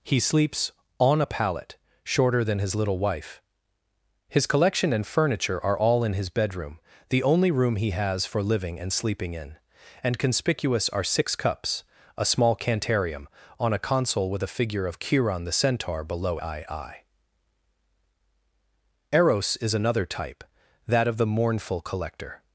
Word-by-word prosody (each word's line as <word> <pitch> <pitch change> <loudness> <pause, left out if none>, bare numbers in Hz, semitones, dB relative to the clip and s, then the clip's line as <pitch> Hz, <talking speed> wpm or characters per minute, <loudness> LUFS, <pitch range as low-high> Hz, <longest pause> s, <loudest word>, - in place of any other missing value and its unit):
He 135 - +2
sleeps 155 +4 +2 0.3
"on 135 +4 +5
a 150 - +3
pallet 105 -10 -4 0.3
shorter 125 -2 +3
than 105 -2 -1
his 100 -2 -1
little 105 -3 0
wife." 100 0 -4 0.9
His 145 - +2
collection 165 -3 +3
and 105 -2 -1
furniture 140 - 0
are 100 0 +1
all 120 +2 +4
in 110 -4 -1
his 95 -1 -3
bedroom, 90 -7 -3 0.3
the 130 0 +2
only 175 +6 +4
room 125 -4 +2
he 105 +1 -1
has 95 0 -1
for 105 - -3
living 95 -5 -2
and 90 +2 -4
sleeping 100 -5 -2
in, 80 -1 -12 0.4
and 125 -2 -1
conspicuous 135 - +1
are - - -2
six - - +1
cups, - - -2 0.3
a - - -1
small 115 -1 +4
cantarium 100 -11 -1 0.3
on 115 -3 +1
a 100 - -1
console 125 -8 0
with 100 0 -3
a 95 - -6
figure 105 -6 -1
of 90 -1 -6
Chiron 110 - +1
the 85 - -7
Centaur 90 - +1
below 85 +2 -3
I 75 -2 -8
I). - - -10 2.1
Eros 100 -1 +4
is 110 -2 -1
another 115 -1 +1
type, - - -8 0.4
that 115 0 +3
of 115 -2 -1
the 115 -2 +2
mournful 110 -2 -1
collector. - - -8
110 Hz, 155 wpm, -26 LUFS, 95-125 Hz, 2.1 s, on